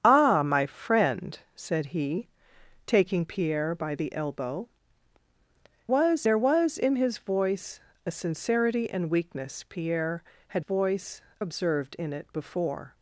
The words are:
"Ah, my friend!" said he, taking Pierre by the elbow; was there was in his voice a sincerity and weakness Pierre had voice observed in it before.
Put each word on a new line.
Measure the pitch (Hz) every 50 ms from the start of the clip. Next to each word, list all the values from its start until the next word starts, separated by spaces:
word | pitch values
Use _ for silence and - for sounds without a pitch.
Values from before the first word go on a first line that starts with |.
| -
"Ah, | 220 262 294 302 269 202 156
my | 143 143 143 139 139
friend!" | - - - - - 226 226 185 139 120 - - 151 - - _ _ _
said | - - - 175 160 147
he, | 139 165 170 143 139 156 196 240 _ _ _ _ _ - - - - - - _
taking | - - 208 185 - 196 175 165
Pierre | - - 202 170 156 156 151 151 160 170
by | 160 156 156 147
the | 139 165 - -
elbow; | - 151 147 139 - 131 123 135 170 240 _ _ _ _ _ _ _ _ _ _ _ _ _ _ _ _ _ _ _ _ _ _ _ _
was | - 247 277 320 339 339 294 -
there | 220 220
was | 220 226 269 302 339 339 320 -
in | - - 269 277
his | 247 254 247 226
voice | - _ - 190 190 190 190 196 185 - - - - _ _ _ _ _
a | 175
sincerity | - - - 170 160 - - - 233 233 233 233 226 233 233 -
and | - 185 170 156
weakness | 165 170 170 _ - 131 135 131 - - - _
Pierre | - 175 165 165 165 165 160 160 170 170 _ - _ _ _
had | _ - 190
voice | 156 - 196 190 196 190 190 190 - - - - _ _ _ _
observed | 214 170 - - 185 170 156 147 135 131 -
in | - 170 151
it | 147 147 - _
before. | - 160 - - - 180 175 147 139 - - 131 _ _